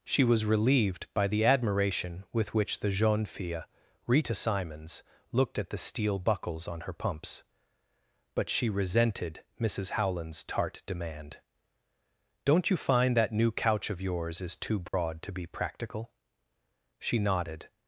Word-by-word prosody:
She 140 - +3
was 115 -3 +4
relieved 110 -2 +2
by 100 -2 +2
the 105 +2 +1
admiration 100 -7 +2
with 110 -3 -1
which 110 -2 +1
the 105 - -1
jeune 105 +2 +2
fille 85 -5 -6 0.4
Rita 120 -1 +3
Simons 85 -7 +2 0.3
looked 130 -2 +1
at 100 - -5
the 105 - -5
steel 105 +1 +3
buckles 90 -4 -1
on 85 -1 -7
her 95 - -7
pumps; 85 -3 -1 0.9
but - - -2
she 120 - +3
resented 100 -4 +1 0.2
Missus 100 -4 +3
Howland's 90 -7 -2
tart - - -3
demand, 80 -5 -8 1.0
"Don't 165 +7 +4
you 190 - +4
find 125 -3 +2
that 115 0 +3
new 115 +2 +3
couch 110 -2 0
of 95 -3 -5
yours 85 -2 -2
is 90 -1 +1
too 110 -2 -2
broad 85 -3 -4
to 100 - -5
be 90 -1 -6
practical?" 110 +5 -6 0.9
She 120 - +1
nodded 90 -6 -2
100 Hz, 150 wpm, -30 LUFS, 90-110 Hz, 1.0 s, was